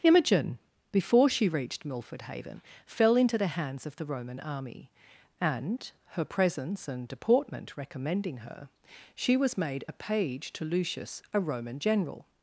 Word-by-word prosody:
Imogen, 335 0 +7 0.3
before 240 +7 +7
she 250 -5 +3
reached 155 -5 -3
Milford 125 -6 -8
Haven, - - -10 0.2
fell 225 +1 +5
into 245 -2 +5
the 200 -2 +1
hands 145 -5 -4
of 150 -1 -9
the 160 - -5
Roman 125 -3 -6
army, 135 -5 -8 0.5
and, 215 - -2 0.2
her 165 -3 -1
presence 180 -1 0
and 125 -3 -6
deportment 230 - +1
recommending 145 +4 -4
her, 120 +4 -13 0.5
she 250 +1 +3
was 265 -3 +1
made 140 -7 -2
a - - -9
page 180 -11 -3
to 160 - -6
Lucius, 175 +2 -2
a 205 - +3
Roman 125 -6 -4
general. 210 -1 0
160 Hz, 150 wpm, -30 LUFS, 135-215 Hz, 0.5 s, Imogen